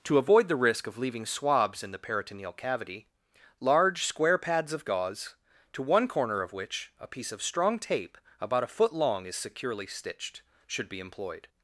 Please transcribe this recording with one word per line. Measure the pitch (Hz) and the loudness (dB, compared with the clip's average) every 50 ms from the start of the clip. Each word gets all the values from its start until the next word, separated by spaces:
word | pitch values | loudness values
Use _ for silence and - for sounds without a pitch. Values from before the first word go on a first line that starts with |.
| _ | _
To | - 151 | 4 4
avoid | 139 123 185 208 226 233 | 4 6 8 6 6 8
the | 170 165 | 4 2
risk | 127 123 117 113 - - | 4 4 4 4 2 -6
of | 110 98 | -10 -6
leaving | 113 127 131 117 117 110 | -4 -6 -4 -4 -6 -8
swabs | - - - 143 143 143 127 107 98 98 - - | -6 -6 -2 2 4 4 4 4 2 0 -8 -10
in | 98 | -10
the | 95 - | -10 -12
peritoneal | - - 110 104 98 - 101 98 98 92 - | -8 -4 -4 -4 -4 -6 -12 -10 -10 -10 -10
cavity, | - - 127 131 120 110 - - 113 _ _ _ _ _ _ _ _ - - _ _ | -6 -4 -4 -4 -4 -4 -10 -12 -14 _ _ _ _ _ _ _ _ -20 -20 _ _
large | 127 127 143 160 185 190 180 170 - | 2 4 6 6 6 4 2 0 -4
square | - - - 156 160 180 175 | -4 0 2 4 4 4 2
pads | - 175 170 165 156 147 156 | 2 0 0 0 -2 -4 -8
of | 143 - | -8 -4
gauze, | - 101 92 92 92 101 - - - - _ _ _ _ _ _ _ - | -2 -2 0 -2 -4 -6 -8 -12 -14 -16 _ _ _ _ _ _ _ -8
to | - | -6
one | 131 135 170 214 254 240 | 2 4 4 4 4 4
corner | - 156 127 113 104 98 | 0 0 0 0 0 -2
of | 92 90 98 | -2 -4 -6
which | 95 95 - - - - - _ _ | -8 -8 -8 -8 -10 -10 -12 _ _
a | 117 - | -16 -14
piece | - 135 117 - | -12 -10 -8 -8
of | 110 104 | -8 -6
strong | - - - 170 175 202 233 214 | -8 -4 0 2 2 2 2 0
tape | - - 185 123 87 - - - _ - _ _ | -2 -2 -2 -2 -2 -6 -16 -20 _ -20 _ _
about | - 104 123 123 120 | -2 0 0 0 0
a | - | -2
foot | - - - - 151 | 2 2 2 2 4
long | 160 151 131 104 92 92 | 2 2 2 2 0 -4
is | 92 90 | -6 -8
securely | - - 107 _ - - 123 113 101 98 | -8 -8 -8 _ -6 -4 -4 -4 -4 -6
stitched, | - - - - 92 - _ - - - - _ _ _ _ _ | -8 -10 -10 -8 -10 -8 _ -10 -12 -12 -16 _ _ _ _ _
should | - - - 113 - | -8 -6 -6 -6 -8
be | 98 92 | -8 -10
employed. | 92 92 - - 101 90 80 80 - - _ _ | -10 -12 -10 -8 -8 -8 -8 -10 -14 -20 _ _